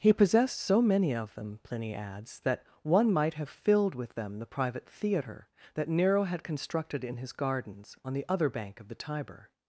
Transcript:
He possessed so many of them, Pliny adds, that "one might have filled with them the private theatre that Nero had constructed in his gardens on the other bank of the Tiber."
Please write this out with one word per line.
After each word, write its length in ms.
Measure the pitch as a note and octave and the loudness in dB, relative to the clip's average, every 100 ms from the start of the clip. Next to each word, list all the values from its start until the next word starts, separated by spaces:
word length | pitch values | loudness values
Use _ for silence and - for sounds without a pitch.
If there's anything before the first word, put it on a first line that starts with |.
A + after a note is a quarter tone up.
He 120 | G#3+ | 6
possessed 460 | G#3 G3 A3 B3+ - | 6 6 6 2 -2
so 220 | - G3+ | 2 4
many 320 | A#3+ G3 F3 | 4 4 2
of 220 | A#2 G#2+ | 0 -4
them, 240 | - G#2+ G#2 | -8 -10 -10
Pliny 320 | - A#2 A2+ | -8 -6 -6
adds, 460 | G#2 G2+ G2 G#2+ - | -6 -8 -10 -14 -4
that 240 | C3+ B2+ _ _ | -2 -2 _ _
"one 320 | D3+ F3+ A#3 | 2 2 4
might 220 | E3+ D#3 | 2 0
have 120 | D3+ D3 | -2 -10
filled 460 | - - G#3 G3+ | -2 2 4 4
with 220 | B2+ A#2 | -2 -8
them 240 | - G#2 G#2 | -6 -8 -8
the 80 | A2+ | -8
private 420 | - B2+ A#2 - | -2 -2 -4 -12
theatre 580 | - G#3 F#3 B2+ - - _ - | -6 0 0 -2 -14 -18 _ -12
that 120 | - D3+ | -6 0
Nero 360 | E3 F#3 G3+ | 2 4 4
had 200 | F#3+ F3 | 0 -4
constructed 600 | - D3+ - E3 D#3 C#3+ | -4 -6 -2 -4 -4 -6
in 140 | A#2+ A#2+ | -6 -6
his 160 | B2+ | -10
gardens 640 | - C3+ C3 A2+ G2 G#2 - | -4 -2 -2 -4 -14 -18 -12
on 120 | C3 | -6
the 100 | C3+ C#3 | -4 -2
other 220 | F#3 D3+ | 0 0
bank 320 | A#2+ G2+ - | 0 -8 -12
of 80 | G#2 | -14
the 60 | |
Tiber." 560 | A2+ - D3+ A#2+ - - _ | -12 -8 -6 -8 -14 -20 _